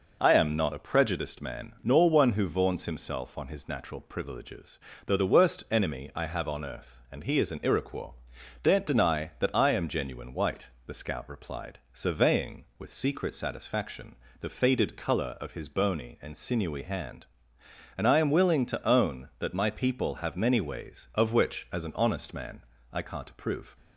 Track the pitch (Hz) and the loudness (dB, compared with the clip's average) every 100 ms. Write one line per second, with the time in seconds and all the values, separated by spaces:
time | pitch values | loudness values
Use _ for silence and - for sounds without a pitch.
0 | _ _ 147 135 78 76 78 78 - 135 | _ _ 6 6 4 2 0 -2 0 2
1 | 120 82 73 - 69 57 55 - 110 139 | 2 0 -4 -6 -8 -8 -12 -8 4 6
2 | 175 156 127 104 95 82 92 92 - 78 | 6 6 4 4 0 2 2 2 -4 -4
3 | - 67 64 - 71 73 - 69 - 69 | -4 -6 -6 -10 -8 -10 -8 -8 -8 -12
4 | - - 69 62 - 57 - - - - | -10 -8 -8 -10 -12 -16 -18 -20 -20 -16
5 | - 98 95 143 180 - - 113 90 67 | 0 2 6 6 6 0 -2 0 0 -4
6 | 71 - 82 87 76 73 71 60 - - | -8 -6 -4 -4 -4 -6 -8 -10 -16 -20
7 | - 71 87 147 98 78 127 98 - 67 | -16 -10 -2 0 0 -2 0 0 -2 -10
8 | 53 - - - - - 147 196 196 127 | -10 -16 -20 -20 -20 -2 2 2 2 4
9 | 87 78 80 - 101 110 139 113 82 78 | 4 2 -2 -2 0 2 2 2 0 -2
10 | 67 62 60 67 101 - - - - - | -4 -8 -8 -2 -2 -2 -14 -16 -6 -4
11 | - 64 62 71 - 62 53 - _ - | -4 -6 -8 -14 -10 -10 -10 -16 _ -2
12 | 92 80 135 127 62 52 - _ - - | -2 2 2 2 -2 -12 -20 _ -8 -2
13 | 135 139 80 - 73 62 - 107 107 - | -2 -2 -4 -2 -6 -6 -4 -4 -4 -10
14 | 53 - - - - - 127 123 104 - | -14 -18 -20 -12 -10 0 2 4 0 0
15 | - 120 64 - 76 85 73 - 101 82 | 0 0 0 -6 -8 -8 -6 0 0 0
16 | 62 64 76 73 - 120 90 71 64 95 | -6 -12 -10 -6 -2 0 0 -4 -6 -6
17 | 67 - - _ _ _ - - - - | -6 -12 -20 _ _ _ -20 -20 -14 0
18 | 107 147 151 156 185 156 123 - - 127 | 4 4 4 4 6 4 2 0 4 4
19 | 90 64 67 _ 82 92 107 - 131 127 | 4 -2 -14 _ -2 0 0 0 -2 0
20 | 80 67 82 87 117 123 73 62 55 - | -2 -2 -4 0 2 2 0 -6 -10 -14
21 | - - 113 117 92 - - 87 82 - | -6 0 2 4 2 -2 -6 -6 -4 0
22 | 117 80 - 73 58 53 - _ _ 87 | 0 0 -6 -8 -8 -12 -20 _ _ -8
23 | - 76 - - 113 71 55 - - | -6 -8 -10 -8 -4 -4 -6 -20 -20